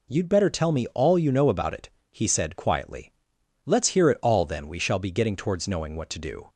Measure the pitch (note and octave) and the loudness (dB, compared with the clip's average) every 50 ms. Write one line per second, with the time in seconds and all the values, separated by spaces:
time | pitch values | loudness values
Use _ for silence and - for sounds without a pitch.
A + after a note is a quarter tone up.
0 | _ _ A#2 D#3+ F#3 E3+ G3+ G3+ G#3 E3 - - D#3+ E3+ D#3 C3 A2+ - _ - | _ _ -2 -2 0 2 2 4 4 2 2 0 0 0 2 0 -2 -2 _ 2
1 | C3 D#3+ F#3 F3+ D#3+ C#3+ B2+ C3+ D3 C3+ G2 E2+ E2+ D#2 - - - - _ _ | 4 4 4 4 2 2 2 4 4 4 2 2 -2 -4 -6 -8 -14 -20 _ _
2 | _ _ _ - A2 G2+ - - F2 D#2 E2 - - - E2 C#2+ - G1+ - B1+ | _ _ _ -4 -2 0 0 0 -2 -4 -8 -6 -2 -2 -2 -2 -2 -8 -14 -16
3 | - _ _ _ _ _ _ _ _ _ _ _ _ C3+ F#3 B3 B3 - - F#3 | -16 _ _ _ _ _ _ _ _ _ _ _ _ 0 0 0 0 0 2 4
4 | F3 D3 A#2+ - - A#2+ A2+ G2 E2+ D2 D#2 D2+ C#2+ D2+ E2+ E2+ - - A2 F#2 | 4 4 4 2 2 2 2 2 2 0 -4 -8 -8 -10 -8 -6 -2 -2 -2 -2
5 | F#2+ G2 F2 A#2 A2+ A2 G2+ - - A2 G2 F2 - G2+ F#2+ E2 D#2+ D2+ D#2 D#2+ | -2 -2 -2 0 0 0 -2 -4 -4 -4 -4 -4 -4 -4 -4 -4 -4 -6 -8 -10
6 | D#2 _ - E2 D2+ D2 G#1 G1+ - - _ | -8 _ -10 -10 -8 -10 -10 -10 -16 -18 _